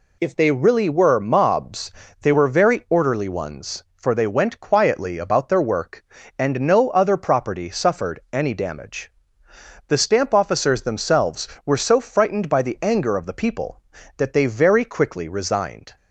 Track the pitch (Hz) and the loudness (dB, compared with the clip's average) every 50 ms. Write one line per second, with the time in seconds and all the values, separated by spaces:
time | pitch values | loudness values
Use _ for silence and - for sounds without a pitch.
0 | _ _ _ _ 170 147 135 - 160 151 143 127 139 220 247 226 214 170 143 165 | _ _ _ _ -6 -6 0 0 2 2 2 2 2 2 2 2 0 0 2 4
1 | 185 160 127 107 101 107 143 196 185 117 92 73 69 - - - - - - - | 4 4 4 2 0 2 2 2 4 2 0 -2 -4 -8 -14 -14 -14 -14 -16 -20
2 | - - _ _ - 147 147 147 143 135 123 165 196 226 247 - _ _ 165 170 | -20 -20 _ _ 0 2 4 4 2 4 4 4 4 4 2 0 _ _ 0 2
3 | 156 139 120 107 101 95 90 87 78 76 73 67 - - - - _ _ _ _ | 2 2 0 -2 -4 -4 -4 -6 -6 -8 -10 -14 -14 -14 -14 -14 _ _ _ _
4 | - 131 117 113 113 104 98 131 185 226 - _ - - 202 208 214 151 - - | -2 0 0 2 0 0 2 0 0 0 -4 _ -4 0 2 2 4 2 0 -2
5 | 92 92 87 82 85 95 104 127 139 _ 190 190 151 113 101 85 82 _ - - | -6 -8 -8 -8 -4 0 0 -2 0 _ 0 0 0 0 -2 -2 -4 _ -16 -20
6 | _ _ - - - - _ - 131 139 135 123 131 151 185 220 262 247 - 185 | _ _ -20 -20 -20 -18 _ -4 -4 -2 -2 -2 0 2 4 4 2 2 2 0
7 | 190 190 196 185 - - 143 123 - - 98 95 87 87 - - - 180 165 - | 2 2 0 -2 0 0 0 0 0 -4 -8 -6 -8 -10 -8 0 0 0 0 0
8 | 101 87 82 - _ _ - 131 151 143 110 90 - 90 78 71 - 104 - - | -6 -6 -6 -8 _ _ -6 -4 -2 -2 -4 -4 -6 -6 -6 -12 -14 -14 -14 -14
9 | - _ _ _ _ _ _ _ _ _ - - - - - - _ _ 151 135 | -14 _ _ _ _ _ _ _ _ _ -20 -20 -20 -20 -20 -20 _ _ -2 -2
10 | - - 214 233 - - 220 202 196 - 185 - - 143 131 117 - 123 110 104 | 2 2 2 2 2 2 2 2 2 2 -4 -2 0 0 -2 0 -2 -6 -6 -6
11 | - - 160 147 107 85 82 - - - - - _ - 143 127 - - 226 262 | -2 0 2 2 2 0 -4 -8 -14 -14 -16 -12 _ -2 -2 -2 2 2 2 2
12 | - - - 202 220 - 196 208 190 147 147 135 127 123 117 - - 202 233 214 | 2 -2 0 0 0 0 -2 -6 -2 0 0 0 0 -2 -6 -4 -4 -2 -2 0
13 | 139 117 101 95 85 92 - - - 233 220 - 67 55 - _ _ _ _ - | 0 0 -2 -2 -4 -6 -8 -4 -4 -4 -4 -4 -10 -10 -10 _ _ _ _ -20
14 | - - _ - 139 131 - 143 139 123 110 113 156 180 202 226 247 _ - - | -20 -20 _ -4 -4 0 0 0 0 0 2 2 4 4 4 2 0 _ -2 -2
15 | 151 - - 90 85 78 90 101 95 - 107 101 92 71 57 53 - - - _ | -2 -2 -2 -10 -10 -6 -6 -8 -4 -2 -2 -2 -2 -6 -12 -18 -20 -20 -20 _
16 | _ _ | _ _